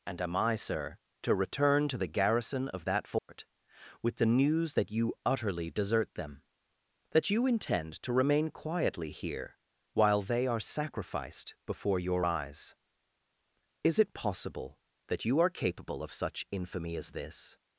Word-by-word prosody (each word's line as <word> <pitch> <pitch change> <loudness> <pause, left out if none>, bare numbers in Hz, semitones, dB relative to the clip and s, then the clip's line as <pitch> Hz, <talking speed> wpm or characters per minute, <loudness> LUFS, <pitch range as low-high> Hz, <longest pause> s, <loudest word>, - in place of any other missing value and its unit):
"And 90 +1 -6
am 90 0 -2
I, 115 +3 +3
sir, 110 - -3 0.2
to - - +4
return 145 +9 +3
to 130 -3 -2
the 95 -7 -3
garrison 115 - +2
of 90 -3 -8
that - - 0
fort, - - -5 0.6
with 120 - -1
the - - +3
news 145 +7 +4
that - - +1
you 115 +1 +1
utterly 95 -10 0
desert 110 +2 +1
them, 75 -4 -8 0.7
that 160 +4 +4
you 230 +6 +3
intend 90 - 0
to 125 - -2
remain 145 +5 +4
quietly 155 - -2
here, - - -7 0.4
while 105 -1 +5
they 120 +6 0
are 115 -3 0
sacrificed 150 +6 -1
before 100 -2 -1
your 90 0 +1
eyes? 75 -5 -1 1.1
Is 165 - +4
it 215 - +5
possible 100 -4 -3 0.3
that - - -3
you 130 +7 +3
are 175 +2 +6
capable 90 - -3
of - - -7
such - - -1
infamy 90 -3 -5
as - - -3
this?" - - -4
110 Hz, 155 wpm, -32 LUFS, 90-145 Hz, 1.1 s, are